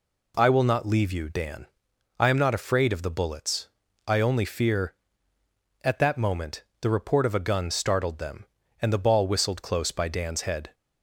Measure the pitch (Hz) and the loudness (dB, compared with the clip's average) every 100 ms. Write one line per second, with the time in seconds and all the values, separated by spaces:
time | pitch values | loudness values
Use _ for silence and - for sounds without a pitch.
0 | _ _ _ - 123 131 123 117 107 110 | _ _ _ 2 4 6 4 2 2 2
1 | 101 90 78 87 78 76 - _ _ _ | 2 -2 -6 -6 -6 -10 -18 _ _ _
2 | _ - 120 135 139 113 - 127 131 92 | _ 0 2 4 2 0 0 2 2 0
3 | 90 82 85 76 - - - _ _ _ | -2 -2 -2 -4 -6 -8 -10 _ _ _
4 | - 107 110 131 101 - 117 104 92 _ | -2 0 2 0 -2 0 2 2 -2 _
5 | _ _ _ _ _ _ _ _ 131 - | _ _ _ _ _ _ _ _ -4 2
6 | 143 143 107 87 78 - _ _ 117 107 | 0 2 -2 -2 -6 -12 _ _ 0 0
7 | - 143 127 101 87 98 87 - - 95 | 2 0 2 -2 0 -2 -2 -2 0 0
8 | 90 80 76 78 - _ _ _ 113 104 | 0 -6 -10 -12 -20 _ _ _ 0 2
9 | 107 110 95 98 - 90 - 87 82 - | 4 4 2 0 -2 -4 -4 -2 -2 -4
10 | 85 90 85 82 - 78 73 _ _ _ | -4 -4 -4 -4 -4 -6 -8 _ _ _